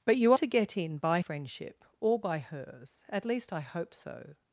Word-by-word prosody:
"But 225 Hz, 0 st, +5 dB
you 240 Hz, 0 st, +8 dB
to 315 Hz, -, +2 dB
get 220 Hz, -5 st, +1 dB
in 160 Hz, -4 st, -3 dB
by 165 Hz, +3 st, +2 dB
friendship." 145 Hz, -7 st, -8 dB
"Or 225 Hz, +2 st, +3 dB
by 195 Hz, -8 st, -3 dB
hers; 135 Hz, -3 st, -14 dB
at 200 Hz, 0 st, -4 dB
least 235 Hz, -1 st, -2 dB
I 165 Hz, -, -4 dB
hope 165 Hz, +4 st, -8 dB
so. -, -, -14 dB
175 Hz, 200 wpm, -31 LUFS, 155-230 Hz, -, you